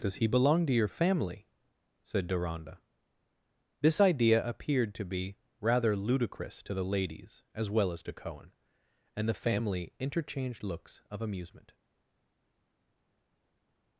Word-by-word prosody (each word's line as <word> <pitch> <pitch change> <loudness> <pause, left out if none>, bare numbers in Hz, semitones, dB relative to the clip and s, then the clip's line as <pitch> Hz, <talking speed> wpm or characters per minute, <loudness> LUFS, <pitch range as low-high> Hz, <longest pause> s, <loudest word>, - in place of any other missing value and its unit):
"Does 100 -2 -2
he 115 - +1
belong 140 +9 +5
to 135 - +2
your 115 -3 +4
family?" 165 - 0 0.6
said 95 - -2
Deronda. 85 -3 -4 1.0
This 155 +6 +5
idea 120 - +6
appeared 120 -3 -1
to 105 - -4
be 95 +1 -4 0.2
rather 115 0 +3
ludicrous 120 +3 -2
to 100 - -6
the 95 -1 -1
ladies 95 -4 -4
as 110 -1 -3
well 105 -3 +2
as 85 - -9
to - - -7
Cohen, - - -11 0.6
and 110 +1 -1
the 110 -3 -2
family 100 -6 -1
interchanged 135 -4 -4
looks 95 -5 -8
of - - -8
amusement. 95 -5 -7
110 Hz, 130 wpm, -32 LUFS, 95-125 Hz, 1.0 s, idea